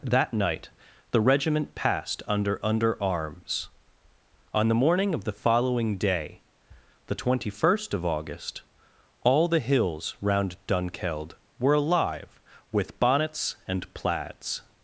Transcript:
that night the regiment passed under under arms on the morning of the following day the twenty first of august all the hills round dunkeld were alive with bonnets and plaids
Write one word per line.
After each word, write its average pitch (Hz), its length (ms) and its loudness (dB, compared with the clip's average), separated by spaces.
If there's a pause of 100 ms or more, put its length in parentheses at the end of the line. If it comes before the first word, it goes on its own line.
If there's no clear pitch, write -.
that 123 300 0
night 95 380 -2 (400)
the 113 100 4
regiment 143 540 2
passed - 520 -2
under 104 380 0
under 110 380 2
arms 85 680 -4 (840)
on 110 160 2
the 113 120 4
morning 180 320 2
of 107 120 -4
the 101 80 -2
following 117 640 2
day 90 460 -2 (640)
the - 80 -2
twenty 123 340 -2
first 185 440 0
of 87 120 -2
august 80 560 -6 (600)
all 151 260 4
the 165 100 2
hills 110 640 0
round 98 340 2 (120)
dunkeld 87 680 -4 (240)
were 135 140 2
alive 147 680 -2 (320)
with 104 260 -2
bonnets 143 600 0 (100)
and 95 260 -4
plaids - 680 -6 (220)